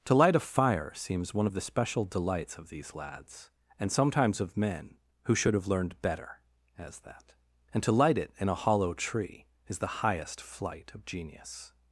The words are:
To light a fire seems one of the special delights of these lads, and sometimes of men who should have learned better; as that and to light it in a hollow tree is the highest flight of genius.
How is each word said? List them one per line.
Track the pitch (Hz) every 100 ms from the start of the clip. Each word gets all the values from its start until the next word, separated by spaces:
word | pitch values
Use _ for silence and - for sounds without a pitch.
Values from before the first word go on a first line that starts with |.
To | -
light | 135 170
a | 170
fire | - - 131 90 73
seems | - - 92 87
one | 101
of | 104
the | 95
special | - - 117 -
delights | 98 95 87 90 73 -
of | 82
these | 78 71
lads, | - 71 71 - - - _ _ -
and | 98
sometimes | - 143 143 117 101
of | 95 -
men | 107 82 - - _ _
who | -
should | 117 123
have | 104 95
learned | 95 90 -
better; | 95 78 - - _ _ _ -
as | 78 -
that | - - - _ _ _ _
and | -
to | 107
light | 113 151 120
it | - -
in | 98
a |
hollow | 87 - 107 92
tree | 85 - 117 90 - _ _ -
is | 90
the | 101 -
highest | 110 90 76 -
flight | - - 90 78 -
of | 107
genius. | - - 78 - - - - _ _